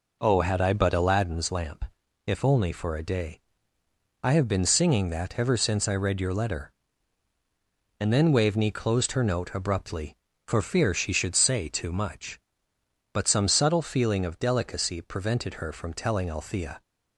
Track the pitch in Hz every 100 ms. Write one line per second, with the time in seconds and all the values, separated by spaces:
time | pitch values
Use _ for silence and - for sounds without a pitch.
0 | _ _ 113 95 87 92 92 101 92 90
1 | 90 98 90 82 - 90 78 - - _
2 | _ _ - 98 135 135 90 78 87 78
3 | 80 92 82 80 _ _ _ _ _ _
4 | _ _ 127 160 117 98 90 - 175 117
5 | 92 82 90 - 120 120 - 104 - 98
6 | 98 95 92 95 117 76 - _ _ _
7 | _ _ _ _ _ _ _ _ _ _
8 | 107 120 165 131 107 104 107 - 113 120
9 | - 131 113 87 90 98 95 95 - 82
10 | 78 - _ _ - 113 - 185 123 82
11 | - 95 92 - - 127 78 - 87 90
12 | 101 - - - _ _ _ _ _ _
13 | _ 104 - 110 98 - 151 170 - 135
14 | 117 101 90 85 123 123 - - - 85
15 | - 98 101 123 95 - 80 - 90 -
16 | 117 104 90 78 - 104 78 - _ _
17 | _